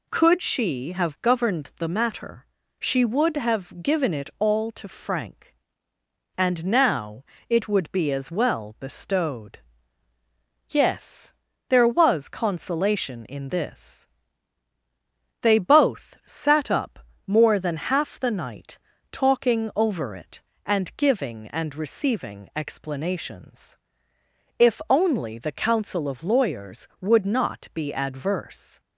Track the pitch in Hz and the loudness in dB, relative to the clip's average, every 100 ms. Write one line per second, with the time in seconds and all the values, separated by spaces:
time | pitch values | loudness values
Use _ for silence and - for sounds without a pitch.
0 | _ - 330 349 - - 214 127 135 180 | _ 2 4 4 0 0 0 -2 -6 -2
1 | 170 - 226 247 233 175 143 _ 165 185 | -4 0 0 2 2 -2 -6 _ -4 -2
2 | 233 - - 123 _ _ _ _ - 254 | -2 -4 -14 -16 _ _ _ _ -2 2
3 | 240 254 320 302 233 220 180 175 214 311 | 2 2 0 0 0 -2 -4 -6 0 0
4 | 262 147 139 _ 214 214 220 - 190 - | 0 -2 -6 _ 0 2 -2 -8 -14 -12
5 | - 170 113 - _ _ _ _ _ _ | -4 -4 -4 -14 _ _ _ _ _ _
6 | _ _ _ - 185 170 175 233 254 135 | _ _ _ 0 0 0 0 2 2 0
7 | 107 110 - - _ 233 220 202 156 190 | -6 -14 -18 -20 _ 0 2 0 0 -2
8 | 156 135 131 170 247 131 107 - 135 - | 0 -2 -4 -2 0 0 -6 -10 -12 -12
9 | - 190 165 120 107 - _ _ _ _ | -2 0 0 -4 -12 -20 _ _ _ _
10 | _ _ _ _ _ _ _ 294 220 101 | _ _ _ _ _ _ _ 2 2 0
11 | - - - _ _ _ _ 254 240 254 | -12 -20 -20 _ _ _ _ 4 4 6
12 | 311 165 - - 220 180 - 165 196 208 | 4 4 -4 -4 -2 -2 -4 -2 0 0
13 | - 120 113 139 135 180 135 - - - | -4 -8 -10 -8 -4 -2 -4 -8 -20 -20
14 | _ _ _ _ _ _ _ _ _ _ | _ _ _ _ _ _ _ _ _ _
15 | _ _ _ _ 233 220 180 302 185 113 | _ _ _ _ 4 4 8 8 8 0
16 | - - - - 294 302 - 165 95 - | -16 -20 -20 -4 2 2 2 -2 -2 -14
17 | - _ - 214 226 208 175 160 - 269 | -20 _ 0 4 6 4 0 -4 0 0
18 | 294 - 247 202 131 110 - - _ _ | -2 -4 -2 -2 -4 -8 -16 -20 _ _
19 | _ - 269 262 254 233 220 - 226 180 | _ 0 2 2 2 0 0 0 0 0
20 | 123 92 - - _ _ - 202 180 - | -4 -6 -12 -16 _ _ -2 -2 -2 0
21 | 285 226 123 113 110 160 160 139 151 - | 2 2 -4 -8 -8 -4 -4 -4 -8 -2
22 | 277 214 113 101 101 151 147 - 151 139 | -2 -2 -6 -12 -10 -8 -8 -10 -8 -4
23 | 160 113 - 95 90 - - - _ _ | -4 -4 -6 -12 -16 -20 -20 -20 _ _
24 | _ _ _ _ _ _ 240 - - 285 | _ _ _ _ _ _ 4 4 0 2
25 | 370 226 113 113 156 - 233 226 208 180 | 4 0 -2 -4 -6 -4 0 0 0 -4
26 | 143 131 170 240 233 113 101 104 - _ | -4 -4 0 2 2 -2 -10 -12 -16 _
27 | 190 226 190 240 185 - - - 147 - | 2 2 4 0 0 -4 -10 -6 -4 -2
28 | 139 131 185 185 - - - - _ | -4 -2 -2 -2 -6 -16 -18 -20 _